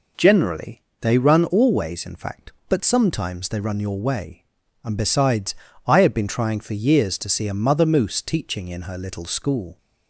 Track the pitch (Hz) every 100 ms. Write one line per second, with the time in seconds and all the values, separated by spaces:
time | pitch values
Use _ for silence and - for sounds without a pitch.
0 | _ - 185 208 104 80 - 113 _ _
1 | 120 123 135 160 170 190 254 131 80 87
2 | - 87 - - - _ _ 190 - 247
3 | 214 - 90 90 - 107 104 104 104 98
4 | 120 123 85 - _ _ _ _ 117 107
5 | 104 143 135 113 98 - - - - 151
6 | 180 113 101 - 110 107 - 104 117 156
7 | 101 - 98 - 107 98 117 147 160 165
8 | 101 - - 165 - - 90 87 90 92
9 | 92 87 87 - 143 135 87 85 _ _